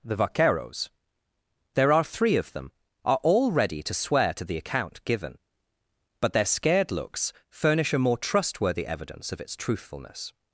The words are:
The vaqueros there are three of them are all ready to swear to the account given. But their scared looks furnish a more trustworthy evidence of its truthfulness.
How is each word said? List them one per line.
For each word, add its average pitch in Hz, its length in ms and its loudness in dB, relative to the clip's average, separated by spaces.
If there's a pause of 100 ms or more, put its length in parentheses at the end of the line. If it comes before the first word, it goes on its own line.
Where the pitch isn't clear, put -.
The 110 120 -2
vaqueros 95 720 0 (840)
there 139 200 4
are 160 100 6
three 220 320 0
of 95 180 -2
them 67 180 -10 (340)
are 131 180 2
all 220 280 4
ready 104 320 0
to - 100 -6
swear 113 400 2
to - 120 -8
the 82 120 -4
account - 480 -6
given. 95 320 -4 (840)
But 113 140 0
their 107 120 4
scared 180 460 0
looks - 420 -6 (160)
furnish 156 440 0
a 143 60 2
more 123 180 2
trustworthy 92 680 -2
evidence - 460 -8
of - 80 -8
its - 160 -12
truthfulness. - 760 -8 (200)